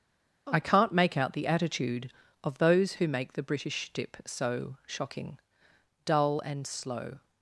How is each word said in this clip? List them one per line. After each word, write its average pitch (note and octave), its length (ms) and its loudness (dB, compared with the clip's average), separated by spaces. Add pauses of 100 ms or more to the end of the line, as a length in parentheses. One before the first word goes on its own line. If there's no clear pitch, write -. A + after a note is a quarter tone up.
(520)
I D#3+ 80 4
can't G3+ 320 4
make F3 260 4
out C3+ 160 0
the D3 140 -2
attitude C3 640 -2 (320)
Of C3+ 140 -4
those F3+ 360 6
who E3+ 140 0
make C3 260 -4
the - 80 -4
British - 500 -6
dip - 340 -6
so C3 600 -4
"shocking," - 520 -8 (680)
dull D3 340 4
and C#3+ 260 -8
slow! B2+ 540 -8 (220)